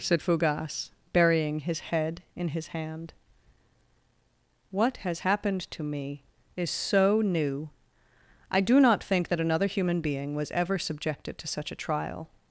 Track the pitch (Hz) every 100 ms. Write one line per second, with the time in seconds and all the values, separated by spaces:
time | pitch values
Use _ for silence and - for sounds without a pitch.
0 | - 170 - 165 165 151 160 - - _
1 | _ 175 170 165 151 151 143 165 - 165
2 | 156 165 _ - 175 156 - 165 156 160
3 | 165 _ _ _ _ _ _ _ _ _
4 | _ _ _ _ _ _ _ 190 240 -
5 | 185 170 185 196 208 190 - - 151 147
6 | 139 143 _ _ _ - 170 - - 196
7 | 196 214 214 170 147 139 151 _ _ _
8 | _ _ _ _ _ 196 196 262 262 214
9 | - 185 170 139 165 160 196 - 180 175
10 | 151 139 143 147 151 - 175 190 - 151
11 | 160 147 - - 160 - 151 - - 151
12 | 156 - 160 _ _